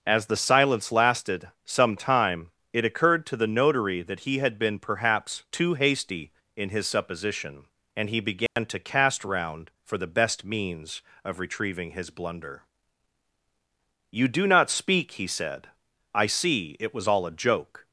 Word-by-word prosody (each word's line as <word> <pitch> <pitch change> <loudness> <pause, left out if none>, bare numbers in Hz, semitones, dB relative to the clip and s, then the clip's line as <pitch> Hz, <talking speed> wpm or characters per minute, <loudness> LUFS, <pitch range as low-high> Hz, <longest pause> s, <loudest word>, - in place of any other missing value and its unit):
As 110 0 +3
the 110 -1 -1
silence 130 -1 +4
lasted 115 -6 +2
some 120 -4 +3
time, 95 -9 +1 0.2
it 115 0 +1
occurred 165 +7 +3
to 135 - -6
the 115 -1 +1
notary 110 - +2
that 95 +3 -9
he 135 0 -1
had 125 -6 0
been 105 -2 -1
perhaps 105 0 -1
too 175 +1 0
hasty 135 - 0 0.2
in 100 -2 -5
his 105 -3 -2
supposition, 75 -9 -4 0.3
and 110 -1 -2
he 115 +1 -1
began 110 +3 -2
to - - -6
cast 135 -3 +2
round 85 -5 -5
for - - -5
the 95 - -6
best 115 +5 +1
means 90 -7 -6 0.2
of - - -7
retrieving 90 -4 -5
his 90 -3 -9
blunder. 85 0 -10 1.5
"You 125 +6 +2
do 175 +10 +1
not 185 -2 +7
speak," 185 -4 +1
he 95 - -6
said; 90 - -5 0.5
"I 105 0 +4
see 105 - 0
it - - -5
was - - -7
all 100 -4 +2
a - - -9
joke." 80 - -2
110 Hz, 160 wpm, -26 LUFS, 90-125 Hz, 1.5 s, not